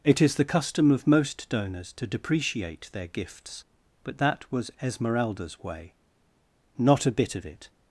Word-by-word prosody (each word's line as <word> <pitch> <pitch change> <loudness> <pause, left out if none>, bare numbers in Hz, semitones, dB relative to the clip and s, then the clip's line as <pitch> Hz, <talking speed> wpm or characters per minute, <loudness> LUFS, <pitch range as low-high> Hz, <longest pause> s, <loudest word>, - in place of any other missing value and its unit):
It 145 +2 +5
is 145 -3 +6
the 145 - +3
custom 155 -1 +3
of 135 0 0
most 150 -1 +4
donors 95 -5 -5
to - - -7
depreciate 120 - -3
their 95 -4 -9
gifts, 85 - -10 0.4
but - - -10
that - - 0
was 125 -3 -4
Esmeralda's 115 -7 -3
way. 85 +1 -12 0.8
Not 135 +2 +5
a 135 - +4
bit 115 - -1
of - - -8
it! - - -16
120 Hz, 160 wpm, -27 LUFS, 95-145 Hz, 0.8 s, is